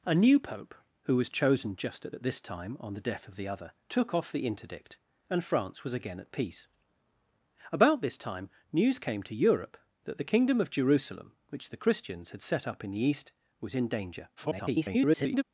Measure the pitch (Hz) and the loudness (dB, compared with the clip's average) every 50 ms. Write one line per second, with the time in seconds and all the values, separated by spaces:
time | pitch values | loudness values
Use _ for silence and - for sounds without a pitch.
0 | _ 190 160 170 208 254 277 285 - - 117 101 - _ - - _ _ _ _ | _ 4 4 6 8 8 8 6 4 -2 -10 -10 -10 _ -18 -20 _ _ _ _
1 | _ - 127 123 120 - - - 147 135 139 127 - 107 95 - - 120 - - | _ 2 2 2 2 0 0 2 4 4 4 4 2 -4 -4 -4 -6 -6 -6 -8
2 | - - - - 113 131 127 - - - 95 87 87 101 131 - - 104 101 107 | -10 -10 -10 -4 -4 -6 -6 -6 -10 -10 -8 -8 -8 -8 -8 -8 -8 -8 -8 -4
3 | - 120 104 - - - 95 101 98 98 98 - 87 82 _ _ _ _ - 247 | -4 -4 -4 -4 -10 -14 -10 -8 -6 -6 -6 -8 -10 -18 _ _ _ _ 0 0
4 | 233 - - 170 - - - 147 113 120 107 - - - 90 73 _ - - _ | 0 2 0 -2 -2 -2 -4 -2 -2 -2 -4 -4 -8 -12 -12 -14 _ -18 -20 _
5 | _ _ _ _ _ _ 185 180 170 - 170 127 98 92 - - - 131 120 123 | _ _ _ _ _ _ -4 -4 0 0 0 0 0 -2 -10 -10 -8 -6 -6 -4
6 | - 104 90 92 - _ - - 120 87 - - - _ _ _ _ _ _ _ | -6 -8 -10 -10 -12 _ -4 -4 -4 -4 -6 -14 -18 _ _ _ _ _ _ _
7 | _ _ _ _ _ _ _ _ _ _ _ _ - - - 143 214 285 320 254 | _ _ _ _ _ _ _ _ _ _ _ _ -10 -8 4 4 6 6 6 2
8 | 170 123 - - - 120 98 92 98 - _ _ _ _ - 156 214 262 254 - | -2 -6 -6 -6 -8 -8 -6 -6 -8 -12 _ _ _ _ 0 2 2 2 0 -2
9 | - 139 110 104 95 - 113 107 165 233 170 92 92 - - - _ _ _ _ | -4 -4 -4 -4 -6 -8 -2 2 4 4 4 2 0 -10 -16 -20 _ _ _ _
10 | _ - - - 147 - - 226 254 247 269 233 185 - - 143 127 131 147 143 | _ -10 -8 -8 -2 2 4 4 4 4 4 2 0 0 0 0 4 6 6 4
11 | - - 92 - - 110 _ _ _ _ - 139 - - - - - 226 220 - | 4 -2 -14 -14 -16 -18 _ _ _ _ -12 -12 -12 -14 -14 -2 0 0 0 0
12 | - - 92 87 87 - - 101 - - 170 135 - 123 107 _ - 101 98 104 | -4 -10 -10 -10 -10 -12 -14 -12 -4 -2 -2 -2 -2 -6 -8 _ -8 -6 -2 0
13 | 120 143 143 - - - _ _ _ _ _ _ - 98 127 131 123 113 120 110 | 2 2 0 0 -6 -16 _ _ _ _ _ _ -10 -4 -2 -2 0 0 -2 -4
14 | 98 90 85 - - - _ - - 156 - - - 113 127 160 151 101 95 247 | -4 -6 -10 -12 -16 -16 _ -6 -4 -4 -4 -2 -2 0 0 0 0 2 2 4
15 | 269 143 160 - 143 131 254 254 269 _ | 6 6 6 4 4 2 2 0 0 _